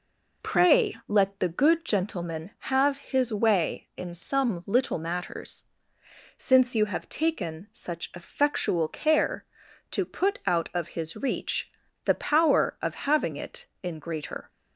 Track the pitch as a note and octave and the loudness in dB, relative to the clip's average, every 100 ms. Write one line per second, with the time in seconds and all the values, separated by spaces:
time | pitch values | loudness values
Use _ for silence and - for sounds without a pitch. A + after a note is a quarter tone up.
0 | _ _ _ _ - F3+ F4+ A3+ D3+ - | _ _ _ _ -2 2 6 6 4 -4
1 | - G#3 G3 _ F3 E3+ D4 E4 - G3+ | 0 2 2 _ -4 2 2 2 0 -2
2 | G3+ G#3+ F3 D#3+ - _ - C4+ C#4+ C4+ | 0 -4 -4 -6 -8 _ -2 2 2 0
3 | - C4 B3 G#3 A3+ G3 C#3+ A#2+ _ - | -2 0 0 2 2 2 0 -6 _ -8
4 | F3+ F3 - C4+ B3+ F3 F3 A3+ - E3 | -6 -4 -2 0 0 -2 2 0 2 -4
5 | E3 F3 - - - - - _ _ _ | -2 -6 -6 -10 -10 -12 -14 _ _ _
6 | _ - - _ - C4 A#3+ A3+ G#3 F#3+ | _ -20 -20 _ 4 4 4 0 0 -2
7 | - - D#4+ D#4+ E3+ D#3+ - - - E3+ | -6 -2 -2 -2 -8 -8 -12 -8 -6 -6
8 | - F3 - - C#4+ - - F3 D#3 - | -6 -10 -16 0 0 2 0 0 0 0
9 | D4+ C#4+ D#3+ - _ _ - - _ - | 2 2 2 -4 _ _ -20 -20 _ -4
10 | F3+ - G4 G4 - E3+ - F3 D#3+ - | -4 0 0 0 0 0 0 -4 -4 -4
11 | D#3+ G#3 C4+ G3+ - - - _ _ _ | -6 -4 -2 -2 -4 -6 -6 _ _ _
12 | - F#3 - D4+ E4 F3+ C3+ _ E3 - | -2 -2 2 2 4 4 2 _ -6 -4
13 | - D4 E3+ C#3+ B2+ - - _ F3+ D#3+ | 0 0 0 -6 -8 -10 -14 _ -8 -6
14 | E3 D#3+ - - - _ _ | -6 -6 -4 -8 -10 _ _